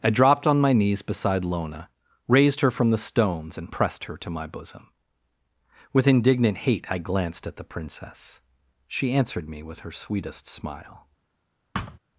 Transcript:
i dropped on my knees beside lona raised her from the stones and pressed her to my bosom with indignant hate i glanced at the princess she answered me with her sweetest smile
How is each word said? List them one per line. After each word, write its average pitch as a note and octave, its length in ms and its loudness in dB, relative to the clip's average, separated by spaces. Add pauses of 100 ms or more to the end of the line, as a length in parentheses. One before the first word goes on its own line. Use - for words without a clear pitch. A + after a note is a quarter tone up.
i A#2 60 4
dropped C3 380 4
on C#3+ 140 4
my C#3 120 4
knees G2+ 280 2
beside F#2+ 440 -2
lona E2 440 -6 (380)
raised C#3 340 6
her C3+ 100 4
from A#2+ 180 2
the A2+ 80 2
stones F#2 600 -2
and E2 140 -12
pressed - 340 -2
her - 120 -10
to - 120 -10
my D#2+ 180 -6
bosom - 420 -14 (1000)
with C3 160 4
indignant B2 520 4
hate A2+ 300 0
i F#2+ 100 -2
glanced F2 480 -2
at D#2 80 -10
the - 80 -12
princess - 800 -12 (460)
she - 260 -4
answered G#2 360 0
me D2+ 140 -10
with D#2+ 160 -12
her E2+ 120 -12
sweetest - 560 -6
smile - 600 -10 (1120)